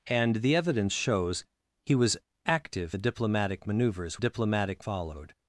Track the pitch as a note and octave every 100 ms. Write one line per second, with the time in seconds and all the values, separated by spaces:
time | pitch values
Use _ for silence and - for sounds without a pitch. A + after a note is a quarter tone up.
0 | - A#2+ A#2 A2 B2 D#3+ E3+ A#2+ G2 -
1 | - G2+ F2 F2 - _ _ _ - C3
2 | A#2 - _ _ - D#3+ - F#2+ E2+ G2
3 | A#2 - A2 G#2 G2 F#2+ - G#2 A#2+ F#2
4 | E2+ - A#2 - G#2+ G#2+ G2 F#2 - F#2+
5 | E2 D2+ D2 _